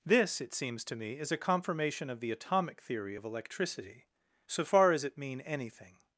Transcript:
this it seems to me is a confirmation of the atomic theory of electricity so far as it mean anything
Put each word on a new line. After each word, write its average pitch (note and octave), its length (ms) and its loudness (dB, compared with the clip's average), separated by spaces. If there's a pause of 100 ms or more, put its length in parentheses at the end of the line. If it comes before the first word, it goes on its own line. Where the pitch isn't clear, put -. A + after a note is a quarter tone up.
this G#3 360 4
it C3 120 -8
seems A#2+ 320 -4
to B2+ 100 -6
me A2+ 240 -6
is D3+ 120 -4
a E3 60 2
confirmation D#3+ 720 0
of A#2+ 100 -6
the A#2 120 -2
atomic F3 500 -2
theory G2+ 340 -4
of G#2 120 -8
electricity A2 800 -6 (420)
so - 180 -2
far F#3+ 260 8
as C#3+ 140 2
it C#3 120 -6
mean C3+ 240 -8
anything A#2 580 -8 (200)